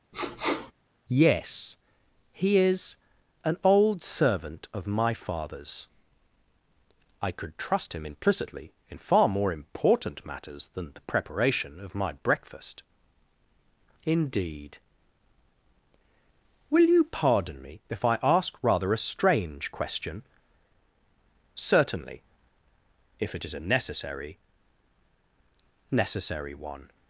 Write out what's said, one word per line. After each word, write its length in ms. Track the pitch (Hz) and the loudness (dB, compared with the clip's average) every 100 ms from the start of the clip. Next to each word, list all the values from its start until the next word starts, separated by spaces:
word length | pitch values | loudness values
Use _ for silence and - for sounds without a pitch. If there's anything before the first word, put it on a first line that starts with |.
| _ - - - - - - _ _ _ _ | _ -8 -8 -4 -2 -2 -6 _ _ _ _
"Yes; 680 | 127 160 87 - - - - _ _ _ _ _ | 6 6 6 -2 -2 -2 -4 _ _ _ _ _
he 260 | - 196 196 | -2 2 4
is 400 | 185 185 - - _ _ _ _ | 4 2 -2 -8 _ _ _ _
an 120 | 160 170 | -4 2
old 400 | 185 202 214 196 | 6 6 6 2
servant 640 | - - 139 95 78 80 - | -6 2 2 2 -4 -12 -10
of 120 | 104 95 | -8 -2
my 280 | 107 113 | 0 0
father's. 760 | 113 - 85 76 71 73 - - _ _ _ _ _ _ _ _ _ _ _ _ _ | 0 -6 -6 -6 -10 -12 -14 -16 _ _ _ _ _ _ _ _ _ _ _ _ _
I 80 | 98 | -6
could 260 | - 80 - | -4 -10 -8
trust 360 | - 190 - | -2 -2 -2
him 100 | 80 | -8
implicitly 680 | 76 73 196 - - 71 76 _ _ | -8 -2 0 0 -4 -10 -14 _ _
in 80 | - | -18
far 300 | - 202 190 | 0 4 4
more 240 | 98 101 | 2 0
important 720 | 80 73 - 165 233 - 73 - | -2 -8 0 2 2 0 -8 -12
matters 440 | 67 - 71 - | -12 -12 -12 -10
than 180 | - 80 | -8 -10
the 80 | - | -12
preparation 760 | - 113 - 80 127 - - 87 | -2 -2 -2 0 0 0 -6 -12
of 160 | 98 | -8
my 200 | 101 92 | -4 -4
breakfast." 680 | 71 - 147 - - - - _ _ _ _ _ _ _ _ _ _ _ _ | -2 0 0 -2 -16 -14 -16 _ _ _ _ _ _ _ _ _ _ _ _
"Indeed! 760 | - 165 147 107 85 76 71 - _ _ _ _ _ _ _ _ _ _ _ _ _ _ _ _ _ _ _ | 0 0 0 -2 -4 -8 -12 -18 _ _ _ _ _ _ _ _ _ _ _ _ _ _ _ _ _ _ _
Will 160 | 311 339 | 6 8
you 180 | 349 | 6
pardon 580 | 311 - 143 110 82 69 | 4 2 4 4 0 -12
me 200 | 67 78 _ | -14 -18 _
if 160 | 113 | -2
I 140 | 120 117 | 0 2
ask 360 | 135 175 - - | 4 2 2 -2
rather 320 | 123 92 92 | 2 2 2
a 60 | 110 | 0
strange 720 | - - 190 135 85 71 - | -2 0 2 2 -2 -8 -10
question?" 540 | - 78 - 85 87 - _ _ _ _ _ _ _ _ _ _ _ _ | -6 -6 -6 -8 -10 -14 _ _ _ _ _ _ _ _ _ _ _ _
"Certainly, 680 | - - 180 135 87 65 62 _ _ _ _ _ _ _ _ _ _ | -6 4 4 4 -2 -8 -16 _ _ _ _ _ _ _ _ _ _
if 160 | 101 87 | -6 -4
it 80 | |
is 100 | 80 | -8
a 60 | 73 | -8
necessary 800 | 85 127 - 73 71 69 73 - _ _ _ _ _ _ _ _ _ _ _ _ _ _ _ | -2 -2 0 -6 -6 -8 -10 -14 _ _ _ _ _ _ _ _ _ _ _ _ _ _ _
necessary 640 | 127 104 98 - 78 71 71 | 0 0 -2 -6 -6 -8 -10
one." 340 | 73 69 69 _ | -10 -12 -16 _